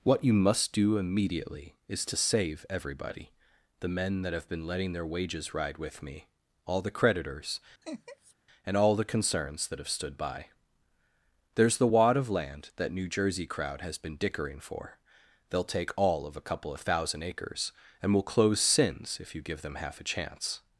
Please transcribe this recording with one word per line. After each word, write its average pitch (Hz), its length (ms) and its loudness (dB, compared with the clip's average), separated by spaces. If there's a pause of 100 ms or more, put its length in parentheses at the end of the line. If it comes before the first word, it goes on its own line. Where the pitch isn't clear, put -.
What 127 200 4
you 127 100 8
must 101 400 4
do 107 240 4
immediately 87 760 -2 (120)
is - 180 -4
to - 120 -4
save 85 540 0
everybody 71 580 -6 (520)
the 92 60 -4
men 92 360 0
that 90 100 -2
have 85 160 -6
been 82 160 -4
letting 90 280 -2
their 85 120 -4
wages 80 480 -4
ride 73 260 -4
with 78 240 -8
me, 73 240 -14 (380)
all 92 160 0
the 101 80 -2
creditors, 80 720 0 (1080)
and 98 120 0
all 104 180 8
the 110 80 0
concerns 78 640 -2
that - 100 -8
have 73 120 -10
stood 71 280 -6
by. 71 280 -6 (1080)
There's 113 220 6
the 123 100 6
wad 113 320 8
of 131 120 0
land 73 480 -4
that 87 160 -2
New 92 160 -4
Jersey 95 380 0
crowd 71 340 -6
has 80 160 -8
been 78 200 -8
dickering 71 440 -4
for. - 380 -12 (500)
They'll 90 160 0
take 87 320 -4
all 85 280 4
of 73 120 -10
a - 100 -12
couple - 260 -4
of 69 80 -10
thousand 80 420 -2
acres - 500 -8 (280)
and 101 120 2
will 98 100 4
close 107 380 4
sins - 600 2
if - 140 -14
you 78 60 -6
give 78 200 -6
them 73 140 -8
half 71 240 -8
a - 60 -16
chance. - 560 -6 (180)